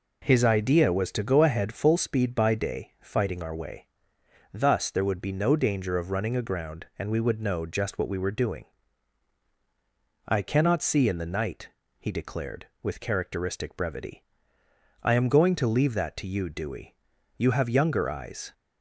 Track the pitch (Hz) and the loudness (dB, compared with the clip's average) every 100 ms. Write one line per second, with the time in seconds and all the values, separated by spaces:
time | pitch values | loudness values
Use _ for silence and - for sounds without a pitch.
0 | _ _ - 127 120 113 107 156 123 90 | _ _ 2 4 6 4 4 4 4 2
1 | 92 - 104 139 160 113 101 - 151 165 | 0 -2 2 4 4 2 -4 2 2 2
2 | - 131 123 123 110 110 78 64 - _ | 0 0 0 2 2 2 -2 -4 -10 _
3 | - 117 98 87 80 80 78 - _ _ | -4 -2 0 -2 -6 -6 -8 -12 _ _
4 | _ _ _ _ _ 104 139 117 - 92 | _ _ _ _ _ 0 2 2 0 -2
5 | 98 92 98 95 107 151 123 98 92 90 | 0 -2 -4 -2 0 2 2 0 -2 -2
6 | 87 95 107 123 113 90 80 80 - - | -2 -2 -2 -4 -2 -4 -6 -12 -16 -8
7 | 101 110 117 110 107 87 82 101 98 - | -2 0 0 0 -2 -2 -4 -4 -4 -4
8 | 71 95 95 104 120 71 - _ _ _ | -4 -2 -2 0 -2 -2 -12 _ _ _
9 | _ _ _ _ _ _ _ _ _ _ | _ _ _ _ _ _ _ _ _ _
10 | _ _ - 107 - 147 170 175 - 147 | _ _ -2 -2 2 2 2 2 2 2
11 | 120 87 85 95 110 - - _ _ _ | 2 0 -4 -4 -4 -8 -18 _ _ _
12 | 107 85 - 82 69 52 - _ 104 - | -6 -6 -6 -8 -8 -10 -16 _ -6 -6
13 | - 98 87 85 90 - 82 - 87 64 | -2 -2 -2 -4 -4 -6 -10 -4 -6 -4
14 | 52 - _ _ _ _ _ _ _ _ | -10 -14 _ _ _ _ _ _ _ _
15 | - 120 123 143 180 180 120 113 139 107 | 0 2 4 4 4 2 2 2 2 0
16 | 80 - 95 98 90 73 76 65 - _ | -4 -6 -4 -4 -4 -4 -6 -8 -14 _
17 | _ _ _ _ 123 123 120 123 160 117 | _ _ _ _ 2 2 2 2 2 0
18 | 69 71 60 - - _ _ _ | -2 -4 -10 -14 -16 _ _ _